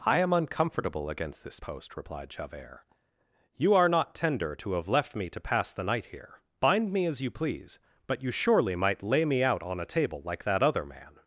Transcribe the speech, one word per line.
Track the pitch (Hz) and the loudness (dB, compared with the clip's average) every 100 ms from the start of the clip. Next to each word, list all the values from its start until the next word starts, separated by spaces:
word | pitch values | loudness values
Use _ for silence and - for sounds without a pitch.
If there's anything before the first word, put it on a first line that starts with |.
"I | 107 143 | 2 2
am | 180 | 4
uncomfortable | 175 156 - 165 - 98 76 76 | 2 0 0 0 0 -4 -4 -6
against | 76 78 - | -4 -6 -6
this | - - | -14 -12
post," | - 69 - - | -10 -10 -10 -12
replied | - 73 71 | -10 -10 -10
Javert. | - 76 76 60 62 _ _ _ _ _ _ _ - | -10 -10 -10 -14 -18 _ _ _ _ _ _ _ 0
"You | 180 | 4
are | 196 175 | 6 6
not | 170 147 | 4 0
tender | - 160 127 80 73 | -2 0 0 -2 -4
to | 104 | -2
have | 90 85 | -2 2
left | 131 - 107 | 0 0 -6
me | 90 | -6
to | - | -8
pass | - 120 95 | -2 0 0
the | - | -4
night | 92 117 - | -2 -2 -6
here. | 69 - - _ _ | -16 -16 -20 _ _
Bind | 135 202 220 | 2 2 0
me | 196 175 | 0 0
as | 131 | -2
you | 127 | -4
please, | - 160 85 98 - _ _ - | -2 -4 -4 -10 -20 _ _ -6
but | 131 | -4
you | 131 | -2
surely | - - 214 107 90 | 0 4 4 4 2
might | 95 101 | 2 0
lay | 101 139 | 0 2
me | 160 131 | 2 2
out | 131 95 | 2 0
on | 87 90 | -2 -6
a | 85 | -2
table | 165 143 73 | -2 -2 -4
like | 80 87 | -6 -4
that | - 95 | 0 2
other | 139 101 71 | 2 0 -6
man." | 67 - - | -14 -20 -20